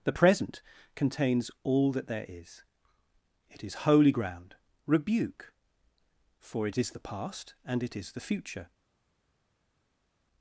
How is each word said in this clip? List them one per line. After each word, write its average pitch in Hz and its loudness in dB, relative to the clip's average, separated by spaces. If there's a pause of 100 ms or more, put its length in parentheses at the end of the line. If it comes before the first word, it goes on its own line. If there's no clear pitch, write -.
The 139 0
present - 4 (320)
contains 127 0 (120)
all 139 2
that 127 -4
there 110 -6
is. 85 -18 (880)
It - -14
is 98 -10
holy 151 6
ground; 90 -6 (300)
rebuke 160 -2 (920)
for 107 -4
it 101 -2
is 120 0
the - -16
past, - -10 (100)
and 123 -2
it 117 -6
is 95 -10
the - -10
future. - -8 (1700)